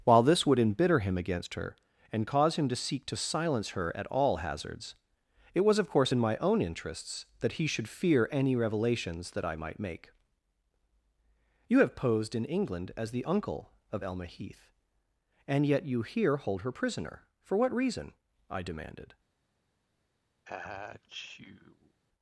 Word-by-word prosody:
While 115 -1 +9
this 165 +6 +6
would 135 -3 +6
embitter 155 - +5
him 95 -3 -2
against 90 -1 -4
her - - -7 0.4
and 110 -1 -2
cause 150 +5 +4
him 150 -5 +1
to 125 - -1
seek 130 +2 -3
to - - -5
silence 155 - -1
her 85 -3 -4
at - - -6
all - - +2
hazards, - - -8 0.6
it 175 - +3
was 215 +2 +6
of 210 -7 +1
course 135 -3 +4
in 130 - +3
my 110 -2 +2
own 205 +6 +3
interests 80 - -6 0.2
that - - 0
he 160 - -1
should 115 -6 -2
fear 135 - +3
any 135 -3 +2
revelations 110 -6 -1
that 100 -3 -5
I 80 -2 -3
might 80 0 -9
make. - - -9 1.5
"You 255 +3 +6
have - - +4
posed 110 -3 0
in 115 -1 -2
England 150 - -3
as 110 0 -5
the 125 +1 -4
uncle 195 +7 -3 0.2
of 105 -2 -6
Elma 90 -2 -7
Heath, - - -16 0.7
and 140 +1 +2
yet 145 0 +2
you 125 -4 -2
here 145 - +1
hold 100 -8 -4
her 125 - -4
prisoner. 255 -2 -5
For 195 - -2
what 255 +3 +3
reason?" 250 -1 -2 0.4
I 95 - -5
demanded. 85 -3 -12
125 Hz, 160 wpm, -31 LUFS, 105-160 Hz, 1.5 s, While